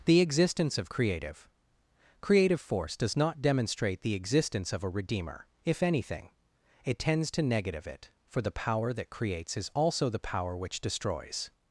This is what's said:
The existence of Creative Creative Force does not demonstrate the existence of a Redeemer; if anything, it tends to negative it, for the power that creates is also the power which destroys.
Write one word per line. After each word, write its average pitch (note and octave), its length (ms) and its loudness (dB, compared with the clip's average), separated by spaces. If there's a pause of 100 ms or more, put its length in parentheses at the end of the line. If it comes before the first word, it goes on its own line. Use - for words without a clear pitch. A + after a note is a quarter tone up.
The E3+ 140 8
existence E3 600 2
of F#2+ 100 -6
Creative E2+ 640 -2 (720)
Creative F#3+ 400 6
Force F2 340 -4
does - 220 0
not D3+ 240 0
demonstrate B2 640 0
the A2 120 0
existence G2 560 0
of G2 140 -4
a F#2+ 40 -2
Redeemer; F#2 600 -6 (160)
if E3 180 0
anything, C#3 480 -2 (540)
it B2+ 140 -2
tends D#3+ 340 0
to E3 100 0
negative G2 420 -2
it, - 240 -14 (160)
for - 160 -4
the G2+ 120 -2
power A2+ 400 -2
that A2 180 -8
creates F2+ 460 -4
is G2+ 160 -6
also D3+ 380 0
the G#2+ 80 -4
power F2+ 360 -4
which F2+ 280 -6
destroys. - 680 -6 (200)